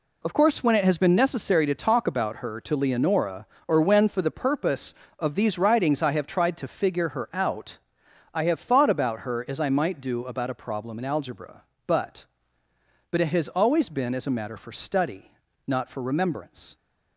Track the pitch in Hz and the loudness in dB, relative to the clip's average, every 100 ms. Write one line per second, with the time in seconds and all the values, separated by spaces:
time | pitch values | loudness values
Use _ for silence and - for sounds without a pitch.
0 | _ _ 170 - 302 - 240 220 190 170 | _ _ -4 2 2 4 2 4 2 4
1 | 180 185 262 226 - 175 147 143 - 233 | 4 6 4 0 2 2 2 0 2 2
2 | - 131 107 - 120 110 - 143 135 123 | 2 -2 -4 -4 -8 -8 -4 -2 0 2
3 | 151 202 104 95 - _ - 160 165 208 | 2 2 0 -6 -14 _ 2 2 6 4
4 | 214 - 156 - 262 294 170 135 - - | 4 0 -4 -2 -2 0 -2 -2 -6 -12
5 | - - 156 147 220 175 196 233 170 143 | -20 -6 -4 0 0 2 2 4 2 2
6 | 156 151 139 - 175 170 131 - 196 175 | 0 0 -2 -2 -2 -2 -12 -2 -2 0
7 | 170 135 110 185 175 101 - - _ _ | -4 -4 -8 -4 -4 -4 -10 -20 _ _
8 | _ _ _ 165 165 160 - 254 285 151 | _ _ _ -2 0 -2 2 4 4 2
9 | 123 110 131 120 123 139 143 139 165 160 | -2 -2 -4 -6 -4 -4 0 2 0 -4
10 | 131 120 127 123 127 123 - 107 113 110 | -4 -4 -4 -6 -6 -8 -6 -6 -6 -8
11 | 131 151 131 120 - - _ _ - 160 | -4 -4 -4 -12 -16 -18 _ _ -2 0
12 | - - - _ _ _ _ _ _ _ | 0 -14 -20 _ _ _ _ _ _ _
13 | _ 170 165 175 151 180 220 311 - 143 | _ 0 2 0 0 0 2 2 0 -4
14 | 123 127 139 120 107 110 - - - 190 | -4 -4 -2 -4 -4 -10 -12 -12 -2 0
15 | 160 95 - _ _ _ - 131 123 - | 0 -6 -18 _ _ _ -4 -2 -2 -6
16 | 123 147 185 120 87 - - - _ _ | -2 0 0 -2 -10 -16 -18 -20 _ _
17 | _ | _